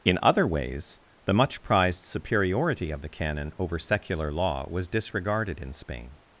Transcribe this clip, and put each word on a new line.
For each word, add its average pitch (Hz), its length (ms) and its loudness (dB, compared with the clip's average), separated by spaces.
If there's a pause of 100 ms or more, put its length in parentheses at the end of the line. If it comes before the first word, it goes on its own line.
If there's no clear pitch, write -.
In 92 200 4
other 165 240 6
ways 69 500 -2 (280)
the 98 80 4
much 123 280 4
prized 90 420 4
superiority 104 880 0
of 73 140 -6
the 76 60 -10
canon 76 500 -4
over 85 180 -2
secular 82 540 0
law 76 360 -2
was 87 200 -4
disregarded 104 760 -2
in 67 100 -10
Spain. 62 420 -10 (280)